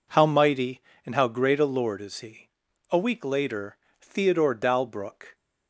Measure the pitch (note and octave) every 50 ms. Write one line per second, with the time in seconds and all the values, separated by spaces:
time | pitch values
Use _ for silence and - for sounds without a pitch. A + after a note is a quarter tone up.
0 | _ _ - D#3+ D#3 D#3 D3 D3 D3 D3 C#3+ C3 B2+ B2+ C3 _ _ _ _ _
1 | _ D3 B2 C#3 C3+ A#2+ A2+ B2 B2+ C3+ C#3+ C#3+ D3+ C#3 C3 C3 A#2+ A2+ G2+ F#2+
2 | G#2 G2 - - - G#2+ G#2+ - - _ _ _ _ _ _ _ _ _ - F3
3 | F#3+ B3 A#3+ - - C3+ C3+ C#3+ C#3+ C3 A#2 G#2 G2+ G#2 - _ _ _ _ _
4 | _ _ - G#3 G3 F#3 F3+ E3 D#3 C#3+ B2 G#2+ A2+ B2 B2+ B2+ C3 A#2+ A2 G#2
5 | G2 G#2+ - _ - - - _ _ _ _ _ _